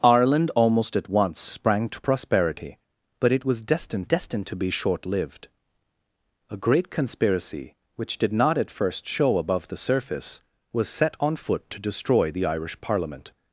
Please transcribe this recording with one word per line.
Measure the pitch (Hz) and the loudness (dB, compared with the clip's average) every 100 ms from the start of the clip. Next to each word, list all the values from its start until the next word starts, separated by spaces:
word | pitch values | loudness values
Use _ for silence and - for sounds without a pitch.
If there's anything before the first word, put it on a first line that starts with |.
Ireland | 123 120 127 151 165 | 6 6 4 2 2
almost | - 113 113 110 | 4 4 4 2
at | 101 - | -2 2
once | 101 95 - | 2 2 0
sprang | - - 113 104 113 | -8 -2 0 0 -2
to | - | -4
prosperity, | - 135 - 104 85 78 76 - _ _ _ _ | -2 -2 2 2 2 -2 -12 -14 _ _ _ _
but | 120 | 0
it | 131 | 2
was | 131 117 | 0 -4
destined | 110 160 - 101 | -2 -2 -2 -4
destined | 90 - - 110 | -2 -2 -2 -4
to | 98 | -6
be | 92 92 | -4 -2
short | - 101 87 | -2 -2 -2
lived. | 92 98 76 - - _ _ _ _ _ _ _ _ _ _ | -2 -4 -4 -8 -20 _ _ _ _ _ _ _ _ _ _
A | 101 | -4
great | 113 147 185 | 2 2 0
conspiracy, | - 131 - 107 92 - 78 65 _ _ - | -4 -4 0 2 2 -2 -8 -12 _ _ -10
which | - - | -8 -2
did | 101 | 0
not | 107 139 160 | 2 2 2
at | 110 | -4
first | - 98 - | -2 -2 -2
show | - - 139 95 | -8 0 2 2
above | 80 92 - | 0 -2 -2
the | 87 | -6
surface, | - 131 - 69 - - _ _ _ | -2 -2 -2 -8 -8 -14 _ _ _
was | 120 110 | -4 -2
set | - 156 - | 0 -2 0
on | 147 | -2
foot | 156 - 87 _ | -2 -2 -4 _
to | 104 | -8
destroy | 104 - - 120 80 | -6 -6 2 2 2
the | 80 | 0
Irish | 87 80 82 - | -2 -2 -6 -10
parliament. | - 104 80 67 - _ _ | -4 -2 -2 -10 -16 _ _